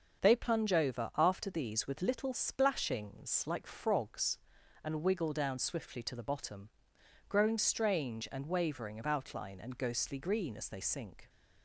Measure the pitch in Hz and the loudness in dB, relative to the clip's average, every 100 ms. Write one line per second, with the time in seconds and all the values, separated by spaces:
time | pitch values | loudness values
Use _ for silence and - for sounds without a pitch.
0 | _ _ 202 240 - 226 214 175 143 123 | _ _ 6 6 4 0 4 4 2 0
1 | 117 - 170 185 196 175 120 107 - 139 | -2 4 4 4 -4 -2 -2 -2 -2 0
2 | 214 262 269 247 - - 269 269 - 117 | 0 0 -4 -4 -6 4 4 4 -2 -2
3 | 104 - - - - 170 - - 226 175 | -4 -10 -4 -2 0 -4 -4 -4 2 2
4 | 107 - - - - - - - 156 156 | 2 -4 -4 -4 -10 -20 -20 -10 -4 0
5 | 170 185 160 143 139 131 - 160 - 127 | 2 2 0 0 0 0 -2 -4 -4 -8
6 | - 120 110 143 - 101 101 _ _ _ | -6 -6 -4 -4 -4 -10 -12 _ _ _
7 | - - - 202 214 226 - - 214 185 | -20 -20 0 4 4 4 0 2 2 2
8 | 135 113 - 135 147 180 170 139 107 110 | 0 -4 -4 -6 -2 0 0 -2 -6 -4
9 | 139 147 - 117 101 95 123 123 123 123 | -2 -2 -2 -8 -8 -8 -10 -4 -2 -2
10 | - 139 170 220 160 107 - 98 - 143 | -4 -4 -2 -2 -2 -6 -8 -6 -6 -6
11 | 104 - - _ _ - | -8 -14 -20 _ _ -20